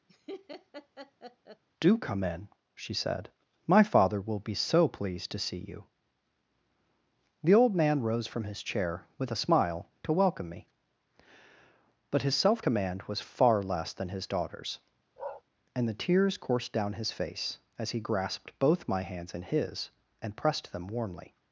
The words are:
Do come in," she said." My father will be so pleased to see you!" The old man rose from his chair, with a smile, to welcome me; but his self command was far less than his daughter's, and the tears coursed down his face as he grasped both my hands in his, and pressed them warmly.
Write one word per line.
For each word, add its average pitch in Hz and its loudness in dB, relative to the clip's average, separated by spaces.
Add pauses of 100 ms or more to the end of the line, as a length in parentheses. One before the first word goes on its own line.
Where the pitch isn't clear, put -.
(1800)
Do 208 6
come 98 -4
in," 90 -6 (260)
she - -8
said." - -4 (380)
My 196 8
father 110 4
will 104 -4
be 104 -6
so 165 2
pleased 95 -6
to 101 -6
see 90 -6
you!" 87 -10 (1600)
The 156 6
old 220 8
man 151 4
rose 113 0
from 117 -4
his 101 -6
chair, 87 -2 (120)
with 131 -2
a 117 -2
smile, 92 2 (140)
to 156 0
welcome 175 0
me; 85 -14 (1400)
but 131 2
his 135 0
self 220 2
command 95 0
was - -6
far 117 4
less 87 -4
than 92 -6
his 95 -6
daughter's, - -6 (960)
and 120 0
the 110 -2
tears 190 2
coursed - -2
down 104 0
his 107 -6
face - -6 (180)
as 113 -6
he 117 -4
grasped 98 -4
both 156 4
my 95 0
hands 90 -8
in 90 -8
his, - -4 (280)
and 107 -8
pressed - -2
them 90 -8
warmly. 104 -8 (160)